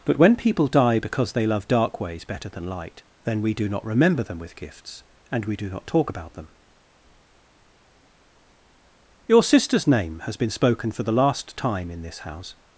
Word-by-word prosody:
But - - 0
when 175 +10 +8
people 215 -11 +1
die 120 -4 +4
because 125 +2 -3
they 115 -3 0
love 105 -2 -2
dark 115 -2 +1
ways 85 -1 -9
better - - -10
than 85 +2 -10
light, 90 -3 -11 0.2
then 110 -2 -3
we 110 0 -1
do 105 -2 -4
not 100 +1 -6
remember 150 +11 +3
them 85 - -11
with 85 +1 -15
gifts - - -15 0.3
and 110 - -2
we 105 -1 -4
do 100 -1 -8
not 95 0 -12
talk 160 -3 +1
about 85 0 -11
them. 80 - -16 2.8
Your 230 0 +7
sister's 270 - +4
name 95 - +1
has 110 - -7
been 120 - -1
spoken 115 -2 0
for - - -6
the 110 - -3
last 130 +3 +1
time 95 -9 -4
in 85 -1 -12
this 85 0 -12
house. - - -13
110 Hz, 190 wpm, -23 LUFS, 95-135 Hz, 2.8 s, when